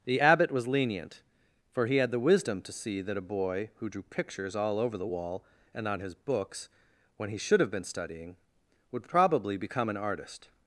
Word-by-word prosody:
The 130 +2 +1
abbot 165 +2 +8
was 125 -2 -1
lenient; 125 - -1 0.5
for 125 -2 +1
he 135 +3 +3
had 125 -2 +3
the 120 - 0
wisdom 160 - +4
to - - -13
see 100 -4 -5
that 100 +1 -5
a - - -4
boy 95 +2 -3
who 110 - -7
drew 100 0 -9
pictures 95 +1 -6
all 105 0 0
over 115 -3 -1
the - - -5
wall 90 +1 -5 0.3
and 110 -2 -5
on 100 -3 -2
his 95 -2 -9
books - - -4 0.5
when - - -6
he - - -6
should - - +5
have - - +4
been - - -5
studying 80 +2 -8 0.6
would 125 -2 -5
probably 170 - +4
become 115 +3 -2
an 105 - -3
artist. 100 -1 -6
105 Hz, 200 wpm, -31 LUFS, 95-125 Hz, 0.6 s, abbot